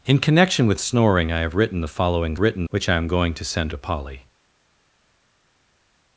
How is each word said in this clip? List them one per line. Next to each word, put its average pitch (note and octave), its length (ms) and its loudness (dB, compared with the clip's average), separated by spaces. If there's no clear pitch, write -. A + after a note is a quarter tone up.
In C#3 140 2
connection D#3 480 2
with G2+ 160 0
snoring G2 500 2
I E2 120 0
have E2 140 -4
written F#2+ 260 0
the D#2+ 60 -4
following E2+ 520 -2
written G#2 300 0
which G2+ 200 -4
I F2+ 60 2
am E2 140 -2
going E2+ 260 0
to - 100 -10
send D#2+ 280 -4
to D#2 80 -8
Polly. C#2 480 -8